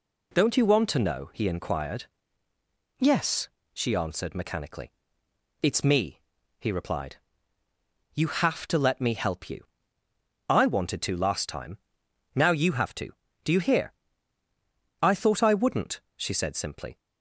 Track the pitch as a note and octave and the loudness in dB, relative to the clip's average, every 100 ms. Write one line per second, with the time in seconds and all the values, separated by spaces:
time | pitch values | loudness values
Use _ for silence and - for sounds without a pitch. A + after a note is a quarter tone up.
0 | _ _ _ - A3 B3+ G#3+ G#3+ A3 C#3+ | _ _ _ 2 4 4 6 4 4 2
1 | F#2+ C2+ C#2 - G2+ F2 - E2 D2 G#2+ | 2 0 -8 -2 -2 -2 -2 -2 -2 -6
2 | - _ _ _ _ _ _ _ _ _ | -12 _ _ _ _ _ _ _ _ _
3 | C4+ A#3 - - - _ _ - - G2 | 2 2 0 -6 -8 _ _ -6 -2 0
4 | D#2+ - E2+ F2 - E2+ C#2+ - B1+ _ | -2 -4 -6 -6 -6 -6 -8 -12 -14 _
5 | _ _ _ _ _ _ D3+ - C#3 C#3+ | _ _ _ _ _ _ -2 2 2 2
6 | D#2+ - _ _ _ _ A2+ F#2 - D#2 | 0 -10 _ _ _ _ -4 -4 -2 -6
7 | C2+ - _ _ _ _ _ _ _ _ | -6 -16 _ _ _ _ _ _ _ _
8 | _ - D#3 - E3+ D#3 - D#3+ C3 - | _ -4 -2 0 -2 -2 -2 2 2 0
9 | B2 A2 G#2 F2+ - - - _ _ _ | -2 0 -4 -4 -8 -12 -12 _ _ _
10 | _ _ _ _ - D3 C4 A2+ F2+ F2 | _ _ _ _ 0 2 4 2 -2 -4
11 | - F2+ F#2 F#2+ - D2 B1+ G2 _ _ | -4 0 0 0 -6 -8 -10 -14 _ _
12 | _ _ _ B2+ E3 D#3+ F3 B2+ G2 - | _ _ _ 2 2 2 0 0 -4 -4
13 | - _ _ _ - F3+ E3+ A3 - _ | -12 _ _ _ 0 0 2 2 0 _
14 | _ _ _ _ _ _ _ _ _ _ | _ _ _ _ _ _ _ _ _ _
15 | E3+ G3 A3 G#3 A3 G#3 B3 - - - | 0 2 2 2 2 4 0 -2 -6 -10
16 | _ _ - - D#2 - D#2 - A#1+ - | _ _ -6 -4 -4 -4 -8 -8 -12 -14
17 | _ _ | _ _